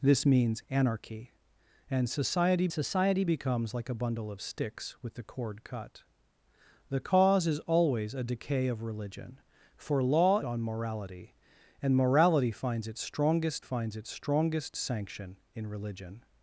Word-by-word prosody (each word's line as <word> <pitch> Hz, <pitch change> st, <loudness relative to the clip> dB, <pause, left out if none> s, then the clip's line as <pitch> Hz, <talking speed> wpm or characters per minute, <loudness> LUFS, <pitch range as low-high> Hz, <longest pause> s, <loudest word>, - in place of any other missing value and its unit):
This 140 Hz, +1 st, +5 dB
means 120 Hz, -5 st, +4 dB
anarchy, 120 Hz, -3 st, -1 dB, 0.6 s
and 130 Hz, -2 st, +1 dB
society 180 Hz, +6 st, +2 dB
society 190 Hz, +5 st, +1 dB
becomes 130 Hz, -, -1 dB
like 120 Hz, +1 st, -5 dB
a 125 Hz, -, -2 dB
bundle 115 Hz, -2 st, -3 dB
of 100 Hz, -1 st, -10 dB
sticks 110 Hz, 0 st, -6 dB
with 120 Hz, -, -8 dB
the 120 Hz, -, -9 dB
cord 110 Hz, -1 st, -8 dB
cut -, -, -11 dB, 0.9 s
The 135 Hz, -1 st, -1 dB
cause 190 Hz, +2 st, +5 dB
is 150 Hz, -2 st, +1 dB
always 140 Hz, -10 st, +2 dB
a 130 Hz, -, -3 dB
decay 130 Hz, +2 st, -2 dB
of 120 Hz, -3 st, -3 dB
religion; 110 Hz, +4 st, -9 dB, 0.3 s
for 140 Hz, -3 st, -1 dB
law 175 Hz, +10 st, +5 dB
on 120 Hz, -2 st, -3 dB
morality, 110 Hz, -5 st, -6 dB, 0.5 s
and 135 Hz, -2 st, +3 dB
morality 135 Hz, 0 st, +5 dB
finds 115 Hz, 0 st, -4 dB
its 110 Hz, +1 st, -7 dB
strongest 160 Hz, +1 st, 0 dB
finds 115 Hz, -4 st, -5 dB
its 110 Hz, +1 st, -9 dB
strongest 155 Hz, +1 st, -1 dB
sanction 100 Hz, -5 st, -5 dB, 0.2 s
in 110 Hz, -1 st, -7 dB
religion. 105 Hz, 0 st, -9 dB
125 Hz, 145 wpm, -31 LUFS, 110-150 Hz, 0.9 s, This